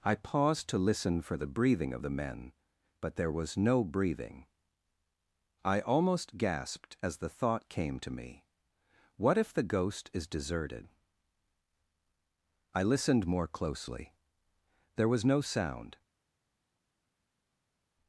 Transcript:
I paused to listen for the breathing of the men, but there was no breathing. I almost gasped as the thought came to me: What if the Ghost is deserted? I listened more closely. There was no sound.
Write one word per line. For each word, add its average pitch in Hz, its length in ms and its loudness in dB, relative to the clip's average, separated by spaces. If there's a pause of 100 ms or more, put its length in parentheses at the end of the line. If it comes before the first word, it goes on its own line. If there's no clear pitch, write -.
I 104 120 2
paused 147 540 0
to 104 100 0
listen 92 420 2
for 80 160 -4
the 71 100 -4
breathing 82 460 2
of 60 100 -6
the 71 80 -4
men, 65 440 -6 (480)
but 82 140 -4
there 82 160 0
was 80 260 -4
no 120 260 6
breathing. 76 640 -2 (1160)
I 98 180 2
almost 165 560 2
gasped 85 640 -4
as 90 160 -2
the 82 140 -6
thought 113 380 -2
came 71 320 -4
to 65 100 -10
me: 62 340 -12 (720)
What 139 220 2
if - 160 -2
the - 80 0
Ghost 98 500 -2
is 82 140 -4
deserted? 73 600 -6 (1900)
I 92 80 2
listened 120 440 4
more 87 200 0
closely. 67 680 -6 (840)
There 110 120 4
was 117 160 0
no 139 160 4
sound. 67 560 -4 (2000)